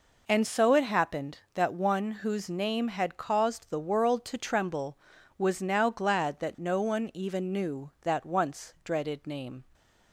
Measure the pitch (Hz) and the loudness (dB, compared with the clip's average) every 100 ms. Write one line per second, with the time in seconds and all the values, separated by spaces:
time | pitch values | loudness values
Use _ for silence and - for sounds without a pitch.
0 | _ _ - 214 220 - 226 285 247 202 | _ _ 0 2 2 4 6 6 4 2
1 | 165 151 139 147 _ - 180 175 196 196 | 2 -2 -6 -10 _ 0 0 2 0 0
2 | 214 208 214 208 196 175 208 220 233 196 | -2 -4 -4 -4 -4 -2 -2 0 -2 -2
3 | 180 - - 214 226 233 - 156 160 214 | -4 -4 0 2 2 -2 -8 -6 0 2
4 | 233 247 - 247 - 220 185 160 139 - | 2 2 -2 -8 -2 -2 0 -4 -4 -8
5 | _ - - - 190 180 190 202 233 226 | _ -20 -20 0 0 0 0 2 2 2
6 | 202 196 151 147 160 - 175 190 214 220 | 0 2 0 -2 -6 -4 0 0 0 -2
7 | 226 - 190 185 185 196 180 135 143 _ | -4 -6 -4 -2 -2 -2 -2 -4 -10 _
8 | 170 156 156 185 156 - - _ - 160 | -2 -2 0 0 0 -4 -18 _ -4 -2
9 | 147 147 - 143 127 127 - _ _ _ | -2 -6 -8 -8 -8 -12 -18 _ _ _
10 | _ | _